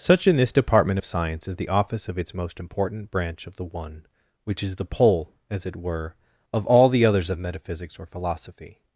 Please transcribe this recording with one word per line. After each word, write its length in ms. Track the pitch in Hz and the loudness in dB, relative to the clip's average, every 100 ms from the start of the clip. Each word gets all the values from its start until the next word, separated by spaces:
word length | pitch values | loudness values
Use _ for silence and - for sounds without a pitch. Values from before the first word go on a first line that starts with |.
Such 220 | - 180 | 4 4
in 100 | 196 | 6
this 160 | 151 127 | 4 4
department 460 | - - 110 85 | 2 4 4 4
of 100 | 98 | -2
science 440 | - 87 80 80 - | -2 -4 -4 -6 -8
is 80 | |
the 140 | 90 92 | -8 0
office 380 | 95 101 113 - | 0 0 -4 -6
of 120 | 92 | -8
its 160 | 87 | -8
most 240 | 90 85 - | -8 -8 -10
important 500 | 87 - 95 107 104 | -12 -4 -4 -6 -6
branch 380 | 95 85 82 - | -4 -4 -8 -16
of 100 | - | -12
the 80 | |
one 400 | 90 87 80 78 _ _ _ _ | -10 -10 -12 -14 _ _ _ _
which 160 | - 101 | -8 -4
is 140 | 98 | -6
the 100 | 95 | -6
pole, 480 | 95 - 120 87 - _ _ | -8 4 4 4 -4 _ _
as 160 | 101 | -8
it 100 | 92 | -8
were, 400 | 90 87 82 80 _ _ _ _ | -8 -6 -6 -8 _ _ _ _
of 140 | 113 98 | -4 4
all 200 | 123 127 | 6 6
the 160 | 123 | 6
others 280 | 113 101 87 | 4 4 0
of 80 | 87 | -4
metaphysics 580 | 90 87 - 82 87 - | -6 -8 -10 -10 -10 -14
or 80 | |
philosophy. 760 | 92 92 90 82 - - 85 _ _ | -14 -6 -4 -4 -10 -18 -20 _ _